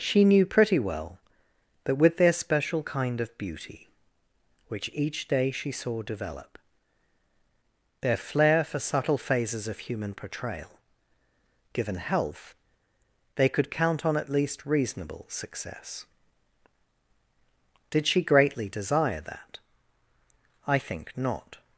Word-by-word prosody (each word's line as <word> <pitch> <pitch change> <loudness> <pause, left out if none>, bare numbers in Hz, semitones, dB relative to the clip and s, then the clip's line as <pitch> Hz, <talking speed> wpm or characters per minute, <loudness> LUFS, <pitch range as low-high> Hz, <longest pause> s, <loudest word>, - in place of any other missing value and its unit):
She 205 -4 +6
knew 200 -2 +7
pretty 210 -2 +5
well 90 -1 -6 0.6
that 135 +1 -1
with 165 +1 +6
their 175 -2 +7
special 160 -1 0
kind 125 -3 -3
of 115 0 -5
beauty, 90 -6 -10 0.8
which - - -5
each 150 +1 -3
day 135 -2 +1
she 140 +2 -5
saw 115 -3 -5
develop, 100 -8 -9 1.4
their - - +1
flair 155 +2 +4
for 150 -1 -6
subtle 140 +2 0
phases 115 -4 -2
of 105 - -6
human 105 -4 -6
portrayal, - - -8 1.0
given - - -3
health, - - -4 0.8
they 135 -1 +5
could 145 -1 0
count 165 -1 0
on 155 -1 +3
at 150 - -3
least 140 0 -1
reasonable 130 - -2
success. - - -9 1.8
Did 155 0 +1
she 180 - +5
greatly 140 - +4
desire 110 - 0
that? - - -14 1.1
I 140 -1 +3
think 135 - -9
not. 130 -3 -5
140 Hz, 120 wpm, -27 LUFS, 115-155 Hz, 1.8 s, knew